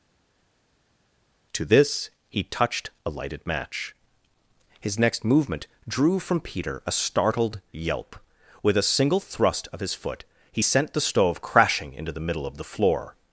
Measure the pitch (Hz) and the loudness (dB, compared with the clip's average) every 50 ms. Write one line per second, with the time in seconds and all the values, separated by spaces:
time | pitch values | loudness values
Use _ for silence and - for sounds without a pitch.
0 | _ _ _ _ _ _ _ _ _ _ _ _ _ _ _ _ _ _ _ _ | _ _ _ _ _ _ _ _ _ _ _ _ _ _ _ _ _ _ _ _
1 | _ _ _ _ _ _ _ _ _ _ - - 80 76 107 131 147 - - - | _ _ _ _ _ _ _ _ _ _ -8 -8 2 6 6 6 6 4 0 -8
2 | - - _ _ _ _ - 104 95 _ - - 120 117 - - - - _ _ | -8 -12 _ _ _ _ -6 -6 -6 _ 0 0 0 0 0 -6 -8 -10 _ _
3 | _ - 76 - 67 69 78 76 _ 85 80 69 62 - - - - - - _ | _ -8 -6 -6 -8 -8 -10 -8 _ -4 -4 -4 -4 -8 -10 -12 -12 -12 -14 _
4 | _ _ _ _ _ _ _ _ _ _ _ _ _ _ _ _ - 107 101 110 | _ _ _ _ _ _ _ _ _ _ _ _ _ _ _ _ -6 -6 0 2
5 | 117 117 - - - 107 131 156 147 - 82 71 - _ _ _ _ 120 - 127 | 2 2 2 0 2 4 4 4 4 2 -6 -6 -8 _ _ _ _ -6 -2 2
6 | 139 165 190 190 - - 180 160 - - - 95 85 - - - _ - - - | 2 2 2 0 -2 -2 -2 -2 -2 -6 -8 -6 -6 -6 -8 -6 _ -4 -4 -4
7 | - - - - 92 107 110 120 117 110 107 101 _ _ - 82 82 80 73 62 | -4 -2 0 2 2 2 2 2 -2 -2 -4 -10 _ _ -12 -6 -4 -4 -4 -4
8 | - _ - - _ _ _ _ _ _ - - - 104 98 104 98 - - - | -6 _ -20 -20 _ _ _ _ _ _ -20 0 0 2 2 4 2 2 2 2
9 | 135 143 175 196 - - - - 113 92 - - - - - 92 95 92 - - | 2 2 2 0 -2 -6 -2 2 2 2 2 -2 -10 -10 -8 -8 -6 -6 -8 -8
10 | - 80 64 - - _ _ _ _ _ _ 113 107 - - 131 156 - - 156 | -8 -8 -8 -8 -14 _ _ _ _ _ _ -2 -2 2 2 2 0 0 -4 -4
11 | - - - 117 98 87 82 - - - - - 110 - - - - 69 64 - | -4 0 2 4 4 4 2 -2 -10 4 6 6 6 6 2 -4 -6 -10 -10 -8
12 | 80 - 71 78 80 82 82 80 69 71 71 71 78 - - - 104 92 80 64 | -8 -8 -6 -4 -4 -4 -4 -4 -4 -6 -8 -10 -14 -12 -2 2 2 2 2 2
13 | 60 - - _ _ _ | -4 -10 -16 _ _ _